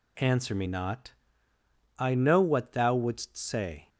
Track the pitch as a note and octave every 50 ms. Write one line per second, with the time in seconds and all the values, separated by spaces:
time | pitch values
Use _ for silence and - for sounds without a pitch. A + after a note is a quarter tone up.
0 | _ _ _ - C3+ C3 B2+ B2+ B2+ - G#2+ G2 F#2+ F#2 F#2 F#2 F#2 F#2 A2+ B2
1 | _ - _ _ _ _ _ _ _ _ _ _ _ _ _ _ _ _ _ -
2 | C3 C3 C3 B2+ B2+ C#3+ E3 F#3 F#3+ E3 D3 B2+ A#2+ - - B2+ A#2+ A#2+ B2 B2+
3 | A#2 A#2+ A#2 - - _ _ - - - - A#2 G2+ F2 D#2 D2 - _ _